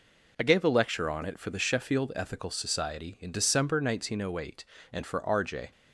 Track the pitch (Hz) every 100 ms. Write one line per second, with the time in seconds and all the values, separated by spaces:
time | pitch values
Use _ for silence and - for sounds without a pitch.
0 | _ _ _ - 120 180 175 120 110 -
1 | 80 76 85 - - 98 - 127 - 135
2 | 135 - - 101 90 - - - 76 76
3 | 85 - 90 85 - 139 139 156 135 110
4 | - 107 95 87 76 - - - - 87
5 | 85 92 - 107 95 71 62 _ _